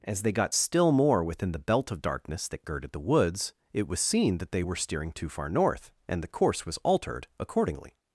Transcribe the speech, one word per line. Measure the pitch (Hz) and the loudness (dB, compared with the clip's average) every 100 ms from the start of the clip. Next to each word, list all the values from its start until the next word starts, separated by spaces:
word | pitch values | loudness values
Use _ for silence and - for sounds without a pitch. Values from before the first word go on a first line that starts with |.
As | - 101 | -4 -2
they | 110 | 0
got | 101 95 | 2 0
still | - - 170 170 | 0 2 4 6
more | 135 147 107 | 6 6 4
within | 82 82 95 | 2 -2 -4
the | 80 | -4
belt | 73 117 - | 0 0 0
of | 87 | -4
darkness | 76 67 - 76 - | -4 -4 -6 -8 -6
that | 76 | -8
girded | - 73 67 | -6 -8 -6
the | 73 | -8
woods, | 73 147 87 92 - _ _ | 2 4 4 0 -8 _ _
it | 104 76 | -4 -4
was | - | -2
seen | - 220 170 87 | 0 2 2 0
that | 90 | -2
they | 95 | -4
were | 87 87 | -2 -4
steering | - 78 80 | -4 -4 -6
too | - 80 | -8 -8
far | - 73 | -6 -2
north, | 110 185 - - _ - | 2 2 0 -12 _ -6
and | 87 | -4
the | 80 | -4
course | - 180 - - | 0 0 0 -6
was | 80 | -4
altered | - 185 - 64 - _ | 0 0 -2 -10 -12 _
accordingly. | - 226 220 71 - _ _ | -4 -2 -2 -4 -12 _ _